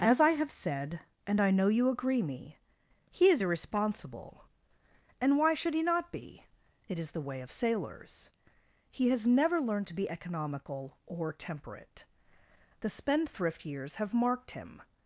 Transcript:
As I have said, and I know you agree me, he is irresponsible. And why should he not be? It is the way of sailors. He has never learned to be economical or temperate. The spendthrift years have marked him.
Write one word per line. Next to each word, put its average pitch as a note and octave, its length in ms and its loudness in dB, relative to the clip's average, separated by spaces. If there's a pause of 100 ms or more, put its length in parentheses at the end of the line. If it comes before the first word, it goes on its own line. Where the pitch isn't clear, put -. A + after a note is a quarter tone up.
As A#3+ 160 6
I D#4 120 8
have D4+ 180 0
said, D3+ 520 -6 (260)
and G#3 120 2
I G3 120 4
know F#3+ 160 4
you A#3 200 4
agree B3+ 360 0
me, C#3+ 340 -6 (540)
he F#4 180 6
is C4+ 140 4
irresponsible. F#3 1040 -4 (760)
And C#4 160 4
why D#4 160 4
should D#4 180 -2
he D#4+ 100 0
not E4+ 300 0
be? - 320 -10 (420)
It F3 120 -4
is D#3+ 140 -6
the E3 100 -4
way C3+ 180 -6
of B2+ 100 -12
sailors. - 800 -4 (600)
He B3+ 180 0
has A#3 180 2
never D4 320 4
learned G#3+ 280 -2
to E3+ 80 -12
be G3 160 -2
economical D3 960 -6
or E3 260 -4
temperate. - 720 -12 (760)
The G#3+ 100 -4
spendthrift F#3+ 760 -2
years C#3 300 -8
have G#3 180 -4
marked A#3+ 380 0
him. - 320 -12 (240)